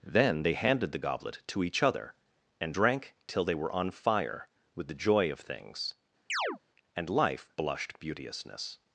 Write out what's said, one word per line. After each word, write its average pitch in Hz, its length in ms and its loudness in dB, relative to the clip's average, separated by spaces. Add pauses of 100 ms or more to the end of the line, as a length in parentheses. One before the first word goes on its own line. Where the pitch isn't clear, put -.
Then 87 400 4
they 82 100 4
handed 113 380 0
the 67 120 -6
goblet 67 460 -6
to 95 160 -2
each 87 180 -2
other, 82 320 0 (480)
and 80 140 -2
drank 117 420 2 (140)
till 95 160 0
they 87 100 2
were 78 160 -2
on 90 220 -2
fire 98 560 -2 (260)
with 85 140 -8
the 76 120 -8
joy 104 300 6
of 67 80 -6
things, - 560 -10 (1000)
and 85 160 -4
life 95 460 0
blushed 73 460 -4
beauteousness. 69 760 -10 (180)